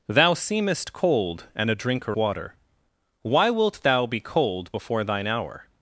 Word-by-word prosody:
Thou 165 +4 +7
seemest 200 +1 -2
cold, 90 - 0
and 110 +1 0
a 110 - +2
drinker 125 -1 -3
water; 105 -4 -3 0.6
why 145 - +4
wilt 220 -3 0
thou 125 -2 +4
be 120 -1 -3
cold 90 -3 -2
before 115 -2 -3
thine 100 -1 -3
hour? 115 +1 -4
115 Hz, 155 wpm, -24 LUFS, 105-165 Hz, 0.6 s, Thou